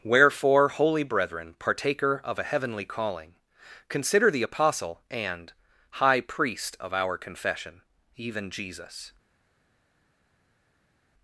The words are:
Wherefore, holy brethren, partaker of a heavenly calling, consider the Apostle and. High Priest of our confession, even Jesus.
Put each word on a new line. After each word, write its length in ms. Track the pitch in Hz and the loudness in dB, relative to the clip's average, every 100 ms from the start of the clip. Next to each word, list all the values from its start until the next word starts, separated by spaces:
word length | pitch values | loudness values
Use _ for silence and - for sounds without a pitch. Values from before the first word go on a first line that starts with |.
Wherefore, 640 | 110 123 143 - 139 139 139 | 4 8 8 6 4 6 6
holy 340 | - 151 156 | 4 2 2
brethren, 520 | 139 107 87 82 82 - | 0 0 0 -4 -12 -4
partaker 600 | - 104 143 143 139 139 | -2 0 -2 0 -2 -2
of 160 | - 107 | -4 -6
a 40 | |
heavenly 420 | - 147 127 107 | -2 -2 -2 -6
calling, 500 | 98 - 110 87 80 87 _ _ - - _ | -8 -4 -4 -4 -12 _ _ _ -20 -20 _
consider 440 | 147 139 202 226 | -4 2 4 4
the 120 | 143 | 2
Apostle 600 | 110 - 156 - 87 85 _ | -2 2 2 2 -8 -10 _
and. 420 | 123 98 87 85 _ _ _ _ | -6 -6 -8 -12 _ _ _ _
High 260 | - 135 127 | 0 2 2
Priest 560 | - - 143 98 - - | -2 -4 -4 -4 -10 -10
of 140 | 92 | -4
our 240 | 92 92 90 | -2 -2 -4
confession, 640 | - 87 98 90 82 85 _ _ _ - | -10 -6 -6 -6 -10 -18 _ _ _ -12
even 340 | 117 107 98 | -10 -8 -8
Jesus. 640 | 98 95 87 87 - - _ _ _ _ _ _ _ _ _ _ _ _ _ _ _ _ _ _ _ _ _ | -10 -12 -12 -16 -18 -18 _ _ _ _ _ _ _ _ _ _ _ _ _ _ _ _ _ _ _ _ _